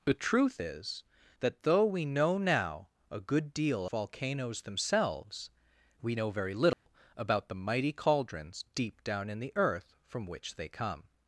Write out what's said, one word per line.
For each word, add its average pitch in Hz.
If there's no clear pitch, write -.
The 139
truth 254
is, 82
that 123
though 185
we 185
know 147
now 104
a 101
good 147
deal 139
volcanoes 120
themselves, 104
we 117
know 110
very 98
little -
about 107
the -
mighty 120
cauldrons 117
deep 117
down 104
in 104
the 117
earth 113
from 113
which -
they 80
come. 95